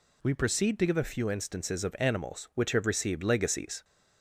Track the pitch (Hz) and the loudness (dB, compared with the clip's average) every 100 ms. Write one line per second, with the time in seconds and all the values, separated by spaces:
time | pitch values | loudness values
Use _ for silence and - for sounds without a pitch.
0 | _ _ 131 139 123 - 208 214 175 165 | _ _ -2 2 0 2 0 2 2 2
1 | 131 - 110 101 - 92 - 92 95 - | -2 -2 -2 -2 -4 -6 -4 -2 -2 0
2 | 131 107 69 - - - 117 117 107 98 | 0 0 -4 -10 -8 -2 2 2 2 0
3 | 104 85 98 117 92 - - - _ _ | -2 0 2 2 2 -2 -4 -12 _ _
4 | _ _ | _ _